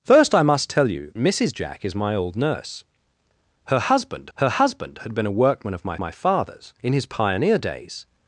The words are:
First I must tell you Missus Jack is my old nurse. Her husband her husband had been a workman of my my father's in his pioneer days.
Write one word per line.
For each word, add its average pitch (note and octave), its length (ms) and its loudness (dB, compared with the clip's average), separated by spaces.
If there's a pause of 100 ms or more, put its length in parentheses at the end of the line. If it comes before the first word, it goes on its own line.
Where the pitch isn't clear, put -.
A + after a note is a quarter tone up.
First C#4+ 300 6
I F#3+ 80 6
must D3 280 2
tell C3+ 200 2
you D2 280 -8
Missus D#3 340 0
Jack D#2 340 -8
is F#2+ 120 -6
my G#2 200 -2
old F2+ 220 -2
nurse. - 480 -6 (800)
Her C3 120 2
husband C3+ 580 -2
her C3+ 120 2
husband D#2 540 -2
had A2+ 100 -10
been G#2+ 140 -2
a G2+ 100 -2
workman B2 380 2
of E2+ 100 -12
my E2+ 140 -6
my E2+ 140 -6
father's - 720 -4
in B2+ 120 -2
his C#3 120 -2
pioneer A#2 520 0
days. C2+ 480 -8 (220)